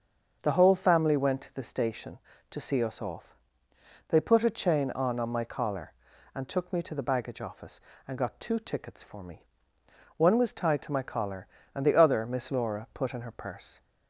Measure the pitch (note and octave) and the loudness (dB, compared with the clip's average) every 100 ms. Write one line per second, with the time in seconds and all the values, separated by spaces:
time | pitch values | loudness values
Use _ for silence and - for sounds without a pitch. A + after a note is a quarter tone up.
0 | _ _ _ _ D3+ C#3 F#3 F#3+ F#3 E3+ | _ _ _ _ 0 6 6 6 4 4
1 | D#3 D3 C#3 C3+ - - B2 - A#2 - | 4 2 2 0 -6 -6 -4 0 -2 -2
2 | - - _ - _ D3 - C3 A2+ - | -10 -14 _ -20 _ -6 -2 0 0 -4
3 | G#2 E2+ - _ _ _ _ _ - - | -6 -8 -14 _ _ _ _ _ -20 -20
4 | _ A#3 A3+ A3+ A3+ - F#3 D3+ C3+ - | _ 2 4 4 4 0 0 2 0 -2
5 | C3 A#2+ A#2 A#2+ A#2 - A2+ G2 D2+ _ | -2 -2 -2 -2 -4 -4 -2 -4 -10 _
6 | _ - - C3+ C3+ F#3 - F3 E3+ C#3+ | _ -20 -12 -10 -4 -4 -2 -4 -4 -6
7 | B2 B2+ A#2+ - G2+ - - - - - | -2 -2 -2 -10 -10 -10 -14 -14 -16 -20
8 | - C3 B2 _ - A3+ - - - - | -10 -4 -4 _ -2 -2 -2 -6 -6 -12
9 | - G#2 F2+ D#2+ _ _ _ _ _ - | -12 -12 -14 -16 _ _ _ _ _ -20
10 | - _ E3 A#3 B3 - E3+ D3 - C#3+ | -20 _ 4 4 2 0 0 0 -2 -4
11 | C3 B2 G2+ F#2+ - - _ - C#3+ D3 | -4 -4 -4 -6 -12 -20 _ 0 4 6
12 | D#3 A#2+ A2+ B2+ - C3 A#2 G#2 A2+ - | 6 6 -2 -4 -2 -2 -2 -4 -8 -6
13 | B2+ B2 A#2+ - G#2 G2+ - - _ _ | -6 -4 -10 -10 -10 -8 -10 -10 _ _